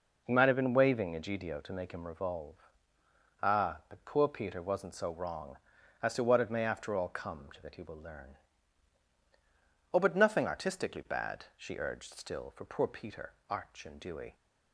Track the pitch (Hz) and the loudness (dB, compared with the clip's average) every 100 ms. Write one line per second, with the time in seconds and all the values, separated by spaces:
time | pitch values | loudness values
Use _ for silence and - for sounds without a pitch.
0 | _ _ - 123 135 131 131 123 135 117 | _ _ 2 6 8 6 4 6 6 6
1 | 92 82 90 98 87 73 - 92 90 87 | 0 -2 -4 -4 -4 -6 -6 -8 -6 -8
2 | 85 80 92 87 76 78 - _ _ _ | -10 -6 -4 -4 -10 -16 -20 _ _ _
3 | _ _ _ _ 98 104 90 80 _ - | _ _ _ _ 2 4 2 -2 _ -18
4 | - 147 143 - 101 90 87 98 92 - | -2 2 2 0 -6 -4 -2 -4 -4 -6
5 | 90 82 87 82 71 - _ _ - _ | -6 -4 -6 -6 -8 -16 _ _ -20 _
6 | 117 - 120 120 113 117 113 107 - 101 | -2 0 6 6 4 0 -2 -2 -2 -2
7 | 90 - 101 80 69 - 73 - 85 80 | -2 -6 -8 -10 -14 -16 -16 -14 -14 -12
8 | 78 73 67 69 _ _ _ _ _ _ | -12 -14 -16 -20 _ _ _ _ _ _
9 | _ _ _ _ _ _ _ _ _ 180 | _ _ _ _ _ _ _ _ _ 4
10 | 190 175 214 190 110 73 190 - 101 78 | 4 6 6 6 0 -2 -4 -2 -4 -4
11 | - 64 55 52 - _ - - 71 62 | -6 -4 -4 -8 -14 _ -10 -4 -4 -6
12 | - - - 76 64 - - - 131 - | -12 -16 -8 -8 -8 -12 -10 -2 -2 -2
13 | 110 - - _ _ 101 - - 82 73 | -12 -12 -14 _ _ -6 -6 -16 -16 -12
14 | 92 76 58 _ _ _ _ | -10 -10 -12 _ _ _ _